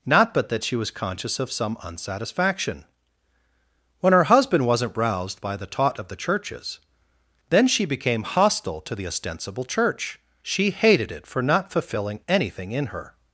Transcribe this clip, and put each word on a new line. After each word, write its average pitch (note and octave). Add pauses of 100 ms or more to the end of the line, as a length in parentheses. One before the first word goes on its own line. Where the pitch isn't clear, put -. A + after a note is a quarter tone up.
Not F3+
but B2+
that A2
she -
was A2+
conscious -
of B2+
some A2
unsatisfaction. G2+ (1120)
When F#3
her F3+
husband G3
wasn't A#2+
roused G2
by G2+
the F#2+
taught C3+
of F#2
the F#2
churches, - (720)
then G#3
she A3
became A#2+
hostile C3+
to -
the G2
ostensible F#2
church, - (220)
she G3+
hated E3
it D#2+
for -
not E3
fulfilling G#2+
anything G#2
in C3+
her. E2 (180)